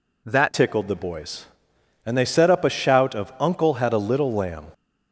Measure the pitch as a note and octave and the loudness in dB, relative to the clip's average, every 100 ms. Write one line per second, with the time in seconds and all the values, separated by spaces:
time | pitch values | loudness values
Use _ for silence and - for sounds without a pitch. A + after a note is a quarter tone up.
0 | _ _ - B2+ D3 - B2+ A2 G2 F2+ | _ _ -2 2 2 2 2 2 -4 -6
1 | F2+ E2 D2 - - _ _ _ _ _ | -6 -8 -12 -16 -18 _ _ _ _ _
2 | - B2+ B2 - E3+ F3+ D3 - - C3 | -4 -2 0 4 4 4 2 0 2 4
3 | C3 G#2+ G2+ - D3 F3+ D#3+ A#2+ B2 A2 | 2 -4 -8 -4 -2 0 0 0 0 0
4 | G2+ C3+ C#3 G#2+ F#2 D#2+ D2+ _ _ _ | 0 -2 0 -2 -4 -8 -16 _ _ _
5 | _ | _